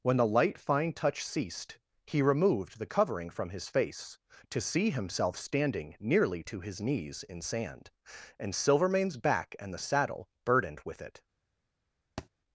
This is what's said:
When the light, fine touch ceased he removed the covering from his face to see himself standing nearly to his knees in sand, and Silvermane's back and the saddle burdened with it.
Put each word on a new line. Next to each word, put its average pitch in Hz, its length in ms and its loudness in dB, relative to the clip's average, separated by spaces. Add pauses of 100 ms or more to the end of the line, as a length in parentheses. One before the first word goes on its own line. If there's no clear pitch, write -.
When 127 140 4
the 123 80 6
light, 120 320 4
fine 156 360 0
touch - 300 -2
ceased - 540 -6 (300)
he 147 160 2
removed 139 560 4
the 107 100 -4
covering 107 400 0
from 90 220 -6
his 95 180 -10
face - 480 -2 (320)
to - 100 -2
see 190 300 0
himself 101 480 -2
standing 117 640 -2
nearly 110 460 2
to 98 160 -8
his 98 200 -8
knees 101 400 -4
in 85 220 -10
sand, 80 480 -6 (480)
and 101 160 -4
Silvermane's 185 600 4
back 113 420 0
and 98 120 -10
the 85 140 -8
saddle - 420 0 (160)
burdened 98 420 2
with - 180 -10
it. - 180 -16 (1300)